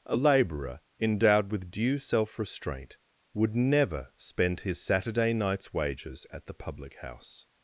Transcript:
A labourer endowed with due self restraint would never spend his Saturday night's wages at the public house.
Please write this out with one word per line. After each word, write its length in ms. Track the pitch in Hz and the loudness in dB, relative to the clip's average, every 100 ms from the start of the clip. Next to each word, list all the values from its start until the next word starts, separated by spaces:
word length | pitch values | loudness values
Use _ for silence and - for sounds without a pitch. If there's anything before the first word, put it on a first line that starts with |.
A 100 | - | -2
labourer 640 | 123 147 135 104 76 67 64 _ _ | 2 4 4 2 -2 -6 -8 _ _
endowed 520 | 110 107 107 104 101 | 0 4 6 6 4
with 180 | 104 90 | -4 -4
due 280 | 101 120 143 | -2 0 0
self 420 | - 113 107 - | 0 0 0 -4
restraint 580 | 107 - - 67 67 - _ _ _ | -6 -4 -6 -6 -10 -20 _ _ _
would 220 | 101 110 113 | 0 2 2
never 560 | 131 143 120 73 - _ | 2 4 2 -2 -8 _
spend 460 | - - 90 87 | -8 0 0 2
his 200 | 98 85 | -2 -4
Saturday 520 | - 95 117 113 113 | 0 0 2 0 0
night's 400 | 113 98 98 - | 2 0 -2 -4
wages 520 | 85 73 67 76 67 - | -2 -2 -4 -10 -12 -12
at 140 | 76 - | -12 -12
the 80 | |
public 420 | 82 - 76 69 - | -10 -10 -10 -14 -12
house. 500 | 64 62 - - - _ | -12 -12 -14 -16 -18 _